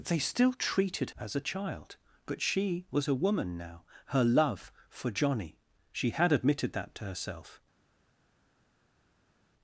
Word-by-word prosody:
They 170 - +1
still 250 - +4
treated 195 -6 0
as - - -6
a 140 0 -2
child 195 +4 -5 0.3
but - - -5
she 185 -2 0
was 145 0 0
a 140 - +4
woman 130 - 0
now. 85 0 -11 0.2
Her 130 -2 +3
love 145 +6 +3 0.2
for 125 - -4
Johnny. 105 - -1 0.3
She 120 - 0
had 175 +6 +3
admitted 145 0 +2
that - - -6
to 105 - -9
herself. 95 -2 -7
145 Hz, 135 wpm, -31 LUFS, 120-180 Hz, 0.3 s, still